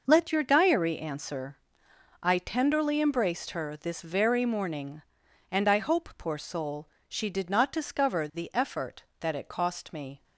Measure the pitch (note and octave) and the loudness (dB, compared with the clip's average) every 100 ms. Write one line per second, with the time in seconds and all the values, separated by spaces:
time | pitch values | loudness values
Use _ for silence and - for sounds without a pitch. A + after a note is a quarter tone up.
0 | - D#4+ - D#4 C4+ C#4+ F#4 A#3 E3 D#3+ | 6 4 6 -2 4 6 6 4 2 -2
1 | D#3 C#3+ - C#3 C3 - _ _ _ _ | -4 -6 -6 -6 -6 -12 _ _ _ _
2 | _ _ F3 F3+ - B3 C#4 D4+ D4+ D4 | _ _ 0 0 0 2 2 2 2 2
3 | D4+ B3+ G3 E3 - F3 D3+ D3+ E3+ E3+ | 2 2 0 -2 -6 -6 -6 -6 -6 -6
4 | E3 F#3 A3 A#3+ A#3+ A3 F#3 D3 C#3 D3+ | -4 0 2 2 0 0 -2 -4 -8 -12
5 | _ _ _ _ _ F#3+ G3+ G#3 A#3+ E4+ | _ _ _ _ _ 0 4 2 4 0
6 | - - E3 D3 - F3 D3+ D3 D#3 _ | 0 -8 -6 -6 -4 -4 -4 -6 -10 _
7 | _ - G#3+ F#3 F3 G3+ C4+ D#4+ - - | _ -6 -4 -4 0 2 2 -2 -6 0
8 | C#4 F3+ D3+ E3+ G#3 A#3 C4+ - C3 - | 0 2 -2 -4 -4 -2 -2 -4 -6 -10
9 | _ _ E3 D3 - - F3 - - D#3+ | _ _ -4 -4 -8 -2 -2 -2 -12 -10
10 | C#3 C#3+ _ | -10 -12 _